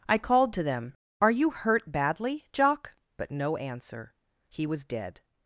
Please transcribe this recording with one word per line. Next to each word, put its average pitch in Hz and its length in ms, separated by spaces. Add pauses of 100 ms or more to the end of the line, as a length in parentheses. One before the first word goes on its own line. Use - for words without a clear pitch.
I 214 100
called 247 360
to 180 100
them, 123 300 (280)
"Are 214 100
you 277 200
hurt 220 400
badly, 160 600
Jock?" 285 440 (220)
but - 140
no 143 260
answer. 120 560 (360)
He 156 180
was 151 200
dead. 104 360 (240)